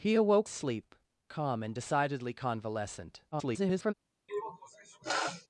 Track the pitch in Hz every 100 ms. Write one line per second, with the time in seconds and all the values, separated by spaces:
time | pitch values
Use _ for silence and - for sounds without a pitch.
0 | 208 220 208 202 214 - 143 110 - -
1 | _ _ _ - 143 117 110 113 - 147
2 | 143 139 123 120 131 113 107 110 101 -
3 | 87 - _ 156 143 113 196 185 220 208
4 | _ _ - 415 880 - 906 - - -
5 | - - - 170